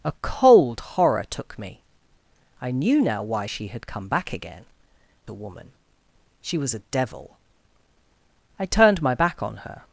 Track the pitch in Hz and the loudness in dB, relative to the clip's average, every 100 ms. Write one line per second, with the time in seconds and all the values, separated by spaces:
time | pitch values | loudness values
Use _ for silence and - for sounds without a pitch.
0 | 151 - - - 262 226 127 113 - - | -6 -6 -8 4 8 8 8 -4 -8 2
1 | 170 107 98 - - - 98 - _ _ | 2 2 -4 -10 -10 -12 -14 -16 _ _
2 | _ _ _ _ _ _ 127 127 180 294 | _ _ _ _ _ _ -4 0 2 2
3 | 185 104 107 110 101 - 104 120 - 110 | 2 -2 -4 -4 -4 -8 -10 -10 -10 -10
4 | 98 151 - - 85 - 113 _ _ _ | -4 -4 -4 -10 -12 -18 -20 _ _ _
5 | _ _ - 101 104 87 87 _ _ _ | _ _ -18 -14 -14 -16 -20 _ _ _
6 | _ _ _ _ - 165 139 143 _ 135 | _ _ _ _ -6 -4 -4 -6 _ -4
7 | 127 - - _ _ _ _ _ _ _ | -4 -8 -18 _ _ _ _ _ _ _
8 | _ _ _ _ _ - 190 - 220 190 | _ _ _ _ _ -10 -2 6 6 6
9 | 143 123 170 - 110 104 - - - | 0 0 0 -2 -10 -10 -16 -18 -20